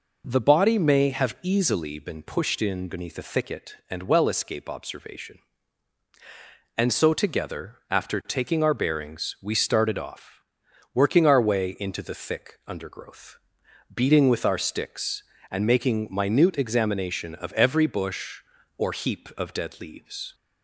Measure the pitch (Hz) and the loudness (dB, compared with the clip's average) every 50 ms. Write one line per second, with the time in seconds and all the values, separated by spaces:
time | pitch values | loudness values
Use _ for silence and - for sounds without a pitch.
0 | _ _ _ _ - 123 117 127 110 143 147 160 196 220 233 220 170 147 143 139 | _ _ _ _ -10 -2 -2 2 4 6 4 6 4 2 2 2 4 4 4 4
1 | 139 139 131 - 135 117 - _ - 180 196 202 185 - 110 87 80 73 73 76 | 2 0 0 -2 -2 -2 -4 _ -4 0 0 2 2 2 0 -2 -2 -6 -8 -8
2 | 76 87 80 78 - - - 175 160 - - - 110 101 95 92 92 87 - 87 | -8 -10 -10 -10 -12 -4 -2 -2 -2 -2 -2 -2 -2 -2 -2 -4 -6 -6 -6 -8
3 | 90 82 - - 87 - - 131 - - 80 - _ - - _ _ _ 95 90 | -8 -8 -10 -10 -12 -2 -2 -2 -2 -2 -10 -10 _ -18 -20 _ _ _ -8 -8
4 | 92 101 147 170 156 113 90 - - - 78 73 - - 71 67 - - - 73 | 0 2 2 4 4 2 0 -2 -4 -6 -8 -8 -6 -8 -10 -8 -10 -12 -12 -12
5 | - - - - - - - - _ _ _ _ _ _ _ _ _ _ _ _ | -14 -14 -14 -14 -14 -16 -18 -20 _ _ _ _ _ _ _ _ _ _ _ _
6 | _ _ _ _ - - - - - - - _ _ _ _ - 120 123 - - | _ _ _ _ -20 -20 -20 -20 -20 -20 -20 _ _ _ _ 0 2 2 4 4
7 | - 156 160 - - 180 - 95 78 71 - 73 82 104 - _ _ _ 95 98 | 4 4 4 2 -2 0 0 -2 -4 -2 -6 -10 -10 -12 -16 _ _ _ 0 0
8 | - - - 101 - - - 131 123 - 165 160 156 156 151 113 95 82 80 78 | 0 0 -4 -4 -4 -4 -4 -4 -2 0 0 2 2 0 2 0 -2 -2 -2 -4
9 | 76 76 78 - - - - _ - 101 110 - - - 123 110 110 107 101 90 | -6 -10 -10 -8 -8 -8 -8 _ -6 -4 -2 -2 0 2 2 2 2 2 0 -4
10 | 69 67 - - - - - _ _ _ _ _ _ _ _ _ _ _ _ 117 | -6 -8 -12 -16 -20 -20 -20 _ _ _ _ _ _ _ _ _ _ _ _ 2
11 | 143 - - 175 160 151 139 127 113 107 101 98 92 92 - - 104 98 92 - | 2 4 6 4 6 8 6 6 6 4 2 2 0 -2 -4 -4 -6 -6 -6 -6
12 | 85 - 85 - - - 90 78 _ - - _ _ - 98 85 82 78 - - | -8 -8 -10 -10 -6 -6 -6 -8 _ -20 -20 _ _ -10 -10 -10 -10 -12 -14 -14
13 | - - - - - - - _ _ _ _ _ _ _ - - _ _ - - | -16 -14 -16 -18 -20 -20 -20 _ _ _ _ _ _ _ -20 -20 _ _ -2 0
14 | 123 139 151 151 139 131 120 - - 104 95 - - - - 95 76 - _ - | 4 6 6 8 8 6 4 4 2 0 0 0 -2 -2 -2 -4 -6 -6 _ -8
15 | - - - - _ _ _ _ - - - 98 104 110 127 123 - 135 113 110 | -6 -6 -6 -8 _ _ _ _ -14 -8 -4 -2 2 2 2 4 4 0 0 0
16 | 107 - 95 101 98 98 107 127 165 190 - 147 127 113 110 120 110 107 104 98 | -2 -4 -2 -2 0 2 4 4 4 4 4 -2 -4 0 0 0 2 2 0 -2
17 | 95 90 - - - 85 80 - - - - 110 117 131 131 156 156 151 - 104 | -2 -4 -6 -8 -8 -10 -10 -10 -10 -6 2 2 2 4 4 2 0 2 0 -2
18 | 95 95 - - - - - - _ _ _ _ _ _ _ - 214 190 - - | -2 -2 -4 -6 -10 -12 -14 -18 _ _ _ _ _ _ _ -2 -2 -2 -2 -2
19 | - 131 107 - _ - - - 92 87 - - 85 87 - - - 80 78 - | -2 -4 -4 -4 _ -18 -6 -6 -6 -4 -4 -6 -6 -6 -8 -12 -14 -14 -14 -18
20 | _ _ - - - - - _ _ _ _ _ | _ _ -14 -14 -14 -14 -16 _ _ _ _ _